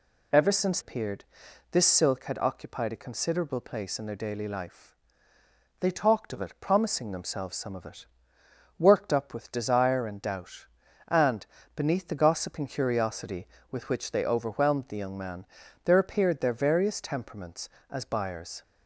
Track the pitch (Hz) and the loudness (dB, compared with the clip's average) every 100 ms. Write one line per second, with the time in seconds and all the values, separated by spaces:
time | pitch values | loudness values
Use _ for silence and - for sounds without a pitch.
0 | _ _ _ 143 160 196 196 175 - 123 | _ _ _ 4 4 2 0 -2 -6 -6
1 | 107 101 - - - - _ 180 175 - | -4 -6 -12 -20 -20 -20 _ 2 4 4
2 | 151 131 - 131 131 - - - 113 110 | 4 2 -2 -2 -2 -2 -12 -4 -4 -4
3 | - 120 - 165 156 127 - 120 95 - | -10 -6 -2 -2 -2 -6 -6 -6 -6 -6
4 | 107 101 110 104 104 101 87 - - _ | -8 -6 -6 -4 -6 -6 -8 -12 -20 _
5 | _ _ _ _ _ _ _ _ 185 180 | _ _ _ _ _ _ _ _ -4 2
6 | 208 220 - 127 90 - - 202 220 - | 2 2 0 -8 -8 -10 0 0 2 -4
7 | 113 92 87 104 95 - 104 95 80 - | -6 -6 -6 -6 -6 -8 -10 -10 -12 -16
8 | - _ _ _ _ _ _ _ 175 202 | -20 _ _ _ _ _ _ _ 6 6
9 | - 139 - 117 - 123 117 123 127 131 | 4 0 0 -12 -6 -4 2 4 4 2
10 | 113 101 104 98 87 - - _ _ _ | -2 -4 -4 -4 -8 -20 -20 _ _ _
11 | - 170 143 110 - - - - 147 180 | 0 4 4 2 -8 -20 -14 -2 0 0
12 | - 147 156 165 - - 139 - 131 120 | -2 4 4 4 -6 -6 -6 -2 0 2
13 | 113 - 107 92 - - _ 127 - 123 | 0 -2 -8 -8 -8 -20 _ -10 -4 -4
14 | - 110 82 117 113 110 147 143 123 104 | -2 -2 0 0 -2 0 2 2 -4 -8
15 | 95 98 95 90 92 - - _ - 180 | -6 -6 -8 -8 -14 -20 -20 _ 4 4
16 | 185 - 185 156 127 117 143 165 202 - | 4 0 0 2 -2 2 2 2 0 -4
17 | - 139 113 107 87 - - - _ 131 | -6 -8 -8 -12 -12 -12 -16 -18 _ -10
18 | - 113 95 85 87 - _ _ | -4 -4 -4 -6 -12 -16 _ _